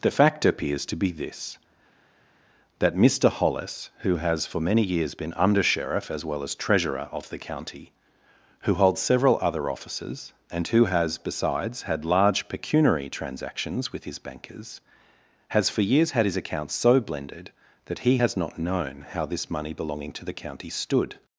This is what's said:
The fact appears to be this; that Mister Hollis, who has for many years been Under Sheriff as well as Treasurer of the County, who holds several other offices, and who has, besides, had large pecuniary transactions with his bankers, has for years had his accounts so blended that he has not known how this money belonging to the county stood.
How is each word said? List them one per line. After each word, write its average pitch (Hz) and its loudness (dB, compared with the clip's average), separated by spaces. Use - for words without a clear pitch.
The 107 2
fact 156 4
appears 73 0
to - -4
be 90 0
this; - -10
that 85 2
Mister 117 6
Hollis, 78 -2
who 90 2
has 82 0
for - -6
many 104 2
years 82 -2
been 80 -8
Under 98 4
Sheriff 73 -2
as 78 -6
well 73 -4
as 69 -6
Treasurer 73 0
of 76 -8
the 80 -8
County, 76 -10
who 95 2
holds 95 6
several 127 4
other 78 0
offices, - -10
and 87 -2
who 117 6
has, 85 0
besides, 85 -4
had 78 -2
large 95 2
pecuniary 92 2
transactions 73 -6
with - -10
his 71 -10
bankers, 98 -14
has 104 2
for - 0
years 135 4
had 113 2
his 92 0
accounts 78 -4
so 127 6
blended 78 -8
that - -6
he 131 4
has 120 2
not 87 -4
known 82 -4
how 82 -2
this 82 -6
money 78 -4
belonging 76 -6
to - -12
the 90 -6
county 73 -12
stood. - -2